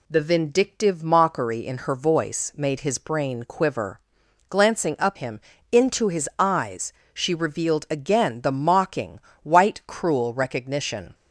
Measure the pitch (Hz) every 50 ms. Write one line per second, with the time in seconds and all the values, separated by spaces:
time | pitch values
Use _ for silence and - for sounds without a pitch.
0 | _ _ 151 160 151 156 175 165 160 147 139 185 196 196 _ _ 226 202 185 160
1 | 160 160 165 165 165 160 - - 123 117 113 117 98 - 131 123 - - 139 127
2 | 135 160 160 143 107 104 - - - - _ 147 143 139 135 135 - 147 123 -
3 | _ - 156 156 143 135 127 117 120 - - - 170 151 131 120 107 95 - -
4 | _ _ _ _ _ _ _ _ _ _ - 190 202 220 226 - - 170 147 -
5 | 180 196 - - 139 120 107 107 _ - - _ _ _ - 240 262 262 - -
6 | 233 202 170 165 143 - _ - 185 196 185 165 120 104 92 87 - - _ _
7 | _ _ _ - - 190 175 156 165 156 147 175 165 165 156 151 - _ 160 147
8 | 135 160 202 233 220 147 113 117 127 139 135 135 147 165 180 190 185 - - 143
9 | 107 82 - - _ - _ _ _ 147 160 175 190 220 - - _ - - -
10 | - 175 151 127 120 120 113 131 131 127 - 135 123 135 139 143 - - 120 104
11 | 90 101 - _ _ _